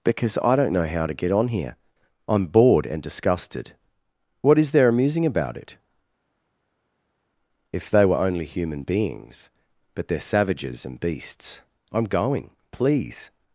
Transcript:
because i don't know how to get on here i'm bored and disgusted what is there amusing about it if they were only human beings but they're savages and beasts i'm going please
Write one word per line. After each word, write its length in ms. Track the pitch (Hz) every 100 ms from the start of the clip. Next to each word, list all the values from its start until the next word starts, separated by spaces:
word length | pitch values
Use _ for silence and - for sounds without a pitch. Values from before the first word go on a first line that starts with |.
because 340 | - - 117 -
i 120 | 113
don't 180 | 131 120
know 140 | 90 80
how 180 | 82
to 80 | 80
get 180 | 76 87
on 180 | 101 120
here 280 | 110 65 - _ _ _ _ -
i'm 200 | 107 87
bored 380 | 104 123 82
and 180 | 64 78
disgusted 720 | 76 - 95 90 - - - - _ _ _ _ _ _
what 160 | 135 151
is 140 | 147
there 180 | 151 127
amusing 360 | 117 139 160
about 320 | 165 90 65 58
it 200 | - - _ _ _ _ _ _ _ _ _ _ _ _ _ _ _ _ _ _ _
if 180 | - -
they 160 | 104
were 120 | 98 76
only 280 | 95 87
human 380 | 78 95 85 73
beings 680 | 69 95 98 53 57 - - _ _ _ _
but 140 | - -
they're 120 | 78
savages 680 | - 104 98 90 65 62
and 140 | 65 64
beasts 600 | 85 71 - - - - _ _ _
i'm 140 | 113
going 460 | 107 90 113 131 - _ _
please 580 | - 131 147 62 - - _ _